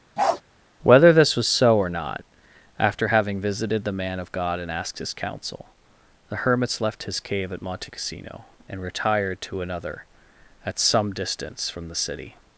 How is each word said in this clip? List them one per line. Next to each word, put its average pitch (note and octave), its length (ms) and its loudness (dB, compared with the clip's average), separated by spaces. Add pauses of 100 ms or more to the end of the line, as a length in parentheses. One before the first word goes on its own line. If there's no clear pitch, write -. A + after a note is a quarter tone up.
(840)
Whether D3 300 10
this D#3 240 6
was A#2+ 100 -2
so A#2 300 6
or F#2 120 2
not, D#2 340 -6 (560)
after G#2+ 300 0
having G2+ 340 2
visited G#2 420 -2
the G2+ 100 -2
man F#2 260 -4
of F2+ 120 -10
God F2 300 -2
and E2+ 100 -8
asked E2+ 280 -6
his - 140 -8
counsel, - 540 -10 (640)
the G#2+ 80 -6
hermits B2 440 0
left G#2+ 220 -4
his - 160 -8
cave F#2+ 320 -4
at F#2 100 -8
Monte F#2 300 -8
Cassino - 540 -12 (240)
and F#2+ 120 -10
retired G2 640 -2
to F#2+ 180 -8
another F2 440 -8 (600)
at - 140 -6
some G#2 320 2
distance - 580 -8
from E2+ 200 -10
the E2 60 -12
city. D2 400 -8 (220)